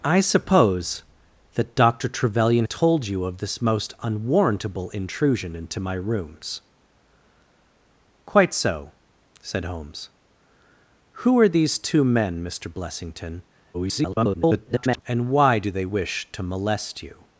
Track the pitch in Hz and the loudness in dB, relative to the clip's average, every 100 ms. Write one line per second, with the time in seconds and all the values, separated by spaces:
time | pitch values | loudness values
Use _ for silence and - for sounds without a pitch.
0 | 143 180 190 196 - 190 110 90 87 - | 2 2 4 0 4 6 6 2 -4 -10
1 | - _ _ _ _ - 113 - 120 120 | -14 _ _ _ _ -4 -2 4 4 4
2 | 123 - 120 107 113 117 113 - 165 165 | -6 -2 -2 2 4 4 0 2 2 2
3 | 107 98 92 90 101 - 117 110 - - | 0 -4 -4 -6 -10 -2 0 0 -4 -8
4 | 117 107 113 175 160 101 110 95 90 104 | -6 -4 0 2 2 0 -4 -6 -6 -6
5 | 92 - 147 113 90 82 82 - 92 92 | -8 0 0 0 -4 -10 -8 -6 -4 -4
6 | 98 113 78 80 - - _ _ _ _ | -2 -4 -4 -12 -14 -14 _ _ _ _
7 | _ _ _ _ _ _ _ _ _ _ | _ _ _ _ _ _ _ _ _ _
8 | _ _ - 202 180 - 110 78 73 _ | _ _ 2 4 4 2 -2 -2 -10 _
9 | _ _ _ _ - 101 82 87 76 - | _ _ _ _ -8 -6 -6 -8 -10 -14
10 | - _ _ _ _ _ _ _ _ _ | -18 _ _ _ _ _ _ _ _ _
11 | _ - 240 247 214 165 156 - - 156 | _ -2 2 6 6 4 2 -2 0 2
12 | 131 120 101 85 87 - - 90 85 - | 4 4 2 -2 -8 -8 -10 -8 -10 -10
13 | 82 - 85 85 - _ _ 90 95 - | -12 -10 -10 -10 -14 _ _ -6 -4 -2
14 | 160 - 113 92 165 107 - 123 127 120 | -2 0 0 2 2 2 -2 -2 0 -2
15 | - 120 123 139 139 113 101 92 95 101 | -2 -2 0 4 4 4 0 -4 -2 -2
16 | 87 - - - 90 95 101 104 - - | -4 -6 -10 -8 -6 -4 -2 -2 -4 -14
17 | 71 - _ | -16 -18 _